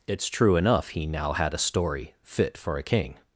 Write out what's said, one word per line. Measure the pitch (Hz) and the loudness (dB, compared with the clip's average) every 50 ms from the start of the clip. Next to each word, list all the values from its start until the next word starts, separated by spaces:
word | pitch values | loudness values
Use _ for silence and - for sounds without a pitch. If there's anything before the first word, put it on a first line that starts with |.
| _ | _
It's | - 101 - - | -6 -4 -4 -4
true | - - - 120 104 90 | -6 0 4 6 6 6
enough | 82 90 110 123 82 - - | 6 6 4 4 2 0 -2
he | - 87 78 | -6 -6 -4
now | 78 78 73 76 73 71 | -4 -4 -4 -2 -2 0
had | - 80 76 78 | 0 -2 -2 0
a | 76 | -2
story | - - - 92 87 80 73 69 78 - _ _ _ | -4 -2 0 0 -2 0 -4 -6 -8 -12 _ _ _
fit | - - - 95 - - | -10 -2 0 0 0 -2
for | - - 85 76 | -8 -6 -4 -4
a | 69 - | -4 -2
king. | - 120 110 80 - - - _ _ _ | 0 0 0 0 -4 -10 -18 _ _ _